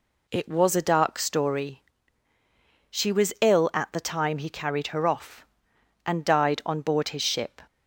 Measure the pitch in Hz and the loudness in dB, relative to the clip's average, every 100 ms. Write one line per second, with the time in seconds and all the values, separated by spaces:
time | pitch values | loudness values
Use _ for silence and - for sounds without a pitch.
0 | _ _ _ 180 - 160 180 180 165 160 | _ _ _ -6 -4 2 2 2 2 2
1 | 156 - - 160 143 139 139 135 _ _ | 2 -2 -4 0 0 -2 -6 -12 _ _
2 | _ _ _ _ _ _ _ _ _ - | _ _ _ _ _ _ _ _ _ -4
3 | 208 196 202 - 220 185 160 160 - 165 | 0 0 0 2 4 6 4 0 -4 -6
4 | - 165 151 151 156 - 147 143 143 156 | -6 -2 -2 -2 -6 -6 -4 -4 -4 -2
5 | 165 156 - - _ _ _ _ _ _ | 0 0 -6 -20 _ _ _ _ _ _
6 | - 170 156 151 147 147 - 156 147 151 | -4 -2 2 4 4 0 -4 -4 -2 -2
7 | 147 147 - - 117 - - _ | -2 -4 -4 -4 -6 -12 -20 _